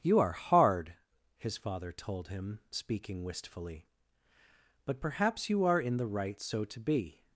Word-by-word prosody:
"You 205 +6 +7
are - - +4
hard," 95 - +5 0.4
his 110 +4 -4
father 90 -3 -6
told 90 0 -8
him, 100 +2 -7
speaking 100 -5 -5
wistfully. 85 -2 -9 1.0
"But 135 -1 -3
perhaps 200 +11 0
you 205 -2 +3
are 175 -1 +6
in 125 -5 0
the 125 -1 -1
right 100 -1 -4
so 110 -1 -2
to 105 +4 -12
be. 115 - -1
105 Hz, 155 wpm, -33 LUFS, 90-150 Hz, 1.0 s, You